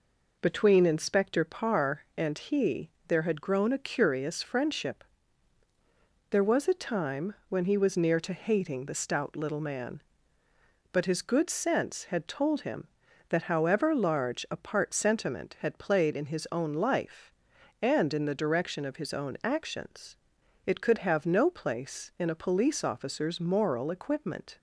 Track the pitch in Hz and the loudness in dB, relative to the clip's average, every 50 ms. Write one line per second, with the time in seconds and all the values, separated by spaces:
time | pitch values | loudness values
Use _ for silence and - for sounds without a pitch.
0 | _ _ _ _ _ _ _ _ - 175 - - - 208 196 185 180 170 156 160 | _ _ _ _ _ _ _ _ -2 -2 0 4 6 6 8 8 8 6 4 0
1 | - - - 196 190 - - 175 160 - - - 233 226 220 170 143 135 147 - | -2 0 0 0 0 2 0 0 0 -2 -4 -4 -2 0 2 2 2 0 -2 -4
2 | - _ _ - 165 151 151 - - - 294 285 247 165 120 - 156 - _ _ | -10 _ _ -4 -2 -2 -4 -6 -6 -2 0 0 2 0 0 -2 -8 -12 _ _
3 | _ - 170 160 160 170 160 151 - - 196 196 202 226 269 262 _ - - - | _ 0 0 0 2 0 -4 -4 -2 0 0 2 2 0 0 -2 _ -8 0 2
4 | 220 160 131 131 135 151 - - - - - 247 285 311 - - - 143 - _ | 2 4 4 0 -2 -4 -6 -8 -10 -4 -2 -2 0 0 -4 -4 -6 -6 -8 _
5 | - _ _ _ _ _ _ _ _ _ _ _ _ _ _ _ _ _ _ _ | -16 _ _ _ _ _ _ _ _ _ _ _ _ _ _ _ _ _ _ _
6 | _ _ _ _ _ _ - 202 196 208 233 285 - - 370 - - - 240 196 | _ _ _ _ _ _ 2 2 4 4 2 2 4 2 0 0 -2 -4 -2 -2
7 | 160 139 135 135 160 208 208 _ _ _ 190 185 180 190 202 202 196 196 - 180 | -2 -2 -2 -4 -4 -6 -8 _ _ _ -2 0 2 2 4 4 4 2 4 4
8 | 165 165 165 165 - - 180 - - - 220 202 180 - 143 127 135 143 151 - | 4 4 4 2 0 -4 -8 -6 -2 0 0 0 0 -2 -6 -6 -6 -6 -6 -6
9 | - - 170 147 143 - - 147 151 147 147 147 156 147 139 131 123 - - 151 | -4 -2 -2 -2 -2 -4 -6 -6 -4 -4 -4 -4 -4 -6 -6 -6 -8 -8 -10 -12
10 | _ _ _ _ _ _ _ _ _ _ _ _ _ _ _ _ _ _ - 180 | _ _ _ _ _ _ _ _ _ _ _ _ _ _ _ _ _ _ 0 0
11 | 170 190 180 180 - - 240 277 359 - - - - 330 330 214 131 - - - | 2 2 -2 -2 0 2 2 2 2 0 -4 -2 0 0 0 0 0 -2 -6 -12
12 | - - 190 170 165 - - - 277 311 302 - - 135 110 - - _ _ _ | -8 -4 -4 -4 -4 -6 -4 0 0 0 0 0 -2 -6 -8 -8 -12 _ _ _
13 | _ _ _ _ _ _ - 165 - - 175 160 160 165 190 214 311 320 320 269 | _ _ _ _ _ _ -2 -2 0 0 2 2 4 4 4 4 4 2 2 2
14 | 202 170 156 143 127 123 123 - - _ 160 - - - - 202 180 - - - | 2 2 2 2 0 -2 -4 -6 -8 _ -10 -10 -8 -2 0 0 0 0 -2 0
15 | - 208 220 214 - 165 123 87 64 - - - - 156 - _ - - 202 190 | 2 2 2 2 -2 -4 -4 -4 -8 -12 -12 -6 -6 -6 -6 _ -2 2 2 4
16 | 165 151 147 143 147 131 156 156 - - - 170 165 156 147 156 196 262 247 131 | 4 2 2 -2 -6 -4 -6 -6 -6 -4 -4 -2 -2 -2 0 0 0 2 0 0
17 | - - - - - - _ _ _ _ _ _ - - _ _ - 240 302 294 | -2 -6 -16 -20 -20 -20 _ _ _ _ _ _ -20 -20 _ _ 0 2 4 4
18 | 180 143 151 151 151 147 143 139 156 151 160 170 180 - - - 143 135 131 - | 2 2 0 0 0 -2 -2 -2 0 0 0 0 0 -2 -6 -6 -6 -6 -6 -8
19 | 147 - - 139 143 135 - - - 214 285 320 - - - - - - _ - | -8 -6 -4 -4 -4 -6 -6 -4 -2 -2 -2 -2 -4 -6 -10 -10 -10 -12 _ -20
20 | - - - _ _ _ _ _ _ _ _ _ _ - 180 - - - 226 - | -20 -20 -20 _ _ _ _ _ _ _ _ _ _ -2 -2 0 2 2 2 2
21 | 180 196 160 151 - 170 170 202 277 359 - - - 147 117 117 135 - - - | 2 0 0 2 2 2 4 4 4 2 0 -2 -4 -4 -4 -4 -6 -10 -12 -14
22 | - - _ - 180 165 160 165 - 190 185 185 233 302 294 - - 139 107 - | -14 -16 _ -4 -2 -2 -2 -2 -2 0 2 2 2 2 0 0 -2 -2 -4 -4
23 | - 139 - - 151 160 170 - 170 170 185 208 220 175 131 117 127 156 185 180 | -8 -10 -6 -4 -4 -4 -2 -2 -2 0 2 2 2 2 0 -2 -2 -4 -6 -6
24 | - - 294 294 _ 185 - - - - - _ | -4 -4 -4 -2 _ -6 -6 -6 -10 -14 -20 _